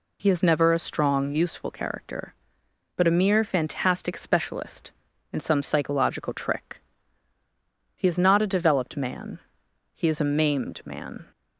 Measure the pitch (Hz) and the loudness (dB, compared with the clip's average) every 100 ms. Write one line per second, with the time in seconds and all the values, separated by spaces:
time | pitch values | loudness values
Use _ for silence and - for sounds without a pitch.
0 | _ _ 202 180 175 160 165 170 - - | _ _ 0 4 4 4 4 2 -2 0
1 | 147 139 139 147 170 - - - - - | 2 2 0 0 -2 -4 -10 -6 -6 -6
2 | - - - _ _ _ _ _ _ - | -8 -10 -10 _ _ _ _ _ _ 0
3 | 170 170 190 214 214 175 156 - 185 180 | 2 4 4 2 2 -2 -2 0 0 0
4 | - - - 170 - - - - - _ | -4 -8 0 0 0 -8 -8 -14 -20 _
5 | _ _ _ - - 147 - 151 143 143 | _ _ _ -8 0 0 0 -2 0 0
6 | 127 - - - - - _ - _ _ | 0 -2 -8 -6 -4 -4 _ -20 _ _
7 | _ _ _ _ _ _ _ _ _ _ | _ _ _ _ _ _ _ _ _ _
8 | 180 165 190 202 208 185 165 143 127 - | 0 4 4 4 2 2 2 2 0 -4
9 | 127 - 50 170 _ _ _ _ _ _ | -4 -6 -10 -12 _ _ _ _ _ _
10 | 160 156 147 147 156 139 117 - - 71 | 0 2 2 2 2 0 -4 -8 -10 -10
11 | 71 - 170 _ _ | -10 -12 -16 _ _